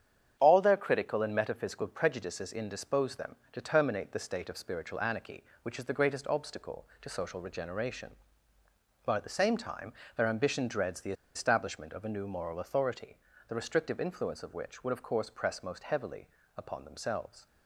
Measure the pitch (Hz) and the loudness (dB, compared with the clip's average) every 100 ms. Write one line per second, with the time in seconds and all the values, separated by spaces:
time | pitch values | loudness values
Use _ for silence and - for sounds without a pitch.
0 | _ _ _ _ 143 185 202 196 - 113 | _ _ _ _ 10 10 8 4 4 2
1 | 101 110 107 107 107 110 104 - 101 - | 4 0 2 2 0 -2 -4 -4 -6 2
2 | 160 123 90 - 95 107 107 98 - 139 | 0 2 -6 -6 -6 -6 -6 -6 0 0
3 | 131 - - - _ - - 156 143 101 | 0 -4 -10 -12 _ -12 4 4 4 0
4 | 85 - - 90 90 85 - 87 78 - | -4 -6 -4 -4 -4 -10 -6 -6 -4 -2
5 | 113 107 - - _ - 120 131 120 135 | -2 -2 -8 -16 _ -10 -8 -6 -4 2
6 | 139 135 - 147 - - - - - - | 2 2 0 -2 -2 -12 -10 -10 -12 -16
7 | - - 87 92 90 90 85 95 123 - | -8 -4 -4 -4 -6 -6 -4 -2 -4 -4
8 | - - _ _ _ _ _ _ _ _ | -12 -16 _ _ _ _ _ _ _ _
9 | - 104 - - 208 233 - - 104 - | 0 0 0 2 4 4 -2 -8 -10 -14
10 | - - 113 110 139 - 123 104 92 87 | -10 0 2 4 2 2 0 0 0 -2
11 | 98 95 _ - - 113 101 - 78 80 | -6 -6 _ -2 4 4 2 -8 -10 -8
12 | 107 104 98 92 85 85 - 139 131 - | -6 -4 -4 -4 -4 -4 0 0 0 -2
13 | - - _ - - 113 - 165 156 117 | -12 -18 _ -20 -6 -6 0 0 0 -4
14 | - - 104 76 - 85 - - 127 120 | -4 -2 -4 -4 -8 -8 -8 -6 -4 -4
15 | - 117 104 - 98 - 92 90 - 147 | 0 0 0 -2 -2 -2 -8 -10 -2 -2
16 | 110 55 - _ _ - - 67 69 - | -2 -10 -14 _ _ -14 -8 -10 -10 -8
17 | - 104 - - - _ | -4 -4 -6 -16 -20 _